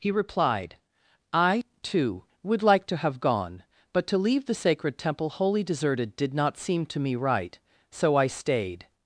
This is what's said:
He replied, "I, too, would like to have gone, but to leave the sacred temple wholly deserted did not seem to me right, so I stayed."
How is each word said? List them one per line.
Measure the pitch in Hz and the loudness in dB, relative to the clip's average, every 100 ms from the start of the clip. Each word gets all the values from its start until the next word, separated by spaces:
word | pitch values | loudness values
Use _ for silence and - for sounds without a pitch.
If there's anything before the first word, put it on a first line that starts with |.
He | 202 | -2
replied, | 202 196 - 151 107 90 - _ _ _ _ _ | -2 -2 0 2 0 -4 -16 _ _ _ _ _
"I, | 160 175 214 - _ | 2 2 2 -4 _
too, | - 190 127 90 _ _ | -2 0 0 -2 _ _
would | 185 220 | -4 2
like | 214 196 - | 4 4 2
to | 165 | -2
have | 160 127 | -2 0
gone, | 143 113 87 90 _ _ _ | 0 0 -2 -10 _ _ _
but | 180 180 | -4 0
to | 196 | 0
leave | 202 269 269 | 2 0 -2
the | |
sacred | 226 185 156 151 - | 0 2 2 -2 -4
temple | 165 143 156 | -4 -2 -6
wholly | - 190 208 | 0 0 0
deserted | 185 147 147 127 113 | -2 -2 0 0 -4
did | - 139 | -2 -2
not | 143 147 - | 0 -2 -2
seem | - 170 156 | -2 -2 -2
to | 151 | -2
me | 139 | -2
right, | 120 135 113 90 - _ _ _ | 0 0 0 -2 -12 _ _ _
so | - 160 | 0 2
I | 143 | 4
stayed." | 135 - - 123 95 87 - _ | 2 0 -2 -2 -2 -8 -16 _